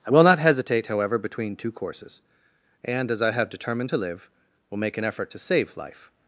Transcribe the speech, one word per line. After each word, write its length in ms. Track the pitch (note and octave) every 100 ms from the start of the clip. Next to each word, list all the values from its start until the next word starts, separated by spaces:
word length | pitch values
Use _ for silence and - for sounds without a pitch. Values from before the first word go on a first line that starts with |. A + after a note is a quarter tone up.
I 60 | -
will 140 | D3
not 160 | F3 F3
hesitate, 480 | D#3+ C3 - A#2 A2
however, 320 | G#2+ G2+ A2+
between 380 | G#2+ - G#2+ G2+
two 140 | A#2
courses, 500 | - F2+ - - - _ _ _ _ _ _
and 260 | - B2 B2
as 100 | A2
I 100 | A2
have 160 | A#2+ A2+
determined 420 | - - A#2 B2+
to 100 | D3
live, 300 | F2+ E2+ - _ _ _ _
will 80 | G2+
make 200 | G#2+ A2
an 60 |
effort 280 | G#2+ - G2
to 80 | -
save 380 | - F3 G2+ -
life." 340 | C#2+ - - _